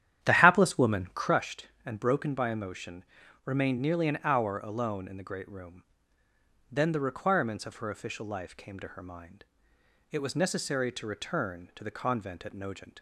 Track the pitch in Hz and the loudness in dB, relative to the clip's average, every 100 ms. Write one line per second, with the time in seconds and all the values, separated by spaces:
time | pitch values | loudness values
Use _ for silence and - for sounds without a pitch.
0 | _ _ - 117 175 180 180 - 120 101 | _ _ 4 10 10 10 4 6 4 4
1 | 92 - - 156 - - - _ 135 107 | -2 -6 0 0 0 -14 -18 _ -10 -2
2 | 120 143 151 131 120 110 98 90 - 87 | 2 2 0 -2 -2 -2 -6 -10 -12 -14
3 | - - - - - 135 135 123 143 170 | -18 -20 -20 -14 -4 0 2 2 0 2
4 | 160 147 151 131 107 101 107 110 117 98 | 0 0 2 2 2 -2 -4 -2 -2 -2
5 | 95 95 95 95 - 98 87 90 _ _ | -6 -10 -8 -8 -8 -12 -14 -18 _ _
6 | _ _ _ _ _ _ _ 127 160 156 | _ _ _ _ _ _ _ 0 2 2
7 | 135 - 190 185 120 104 113 - 110 98 | -2 0 2 2 2 -4 -10 -8 -8 -6
8 | 117 - 107 101 87 - - 98 90 - | -8 -8 -6 -6 -8 -14 -14 -12 -12 -12
9 | 90 87 85 101 - _ _ _ _ _ | -14 -14 -16 -20 -20 _ _ _ _ _
10 | _ 151 139 143 185 180 - 139 123 - | _ -4 -2 0 0 -2 -2 -2 -2 -4
11 | 110 101 - 170 107 87 90 - 107 - | -8 -8 -4 -4 -4 -6 -14 -12 -12 -4
12 | 127 123 98 87 - 101 98 92 95 - | -2 -2 -4 -10 -12 -8 -8 -8 -14 -20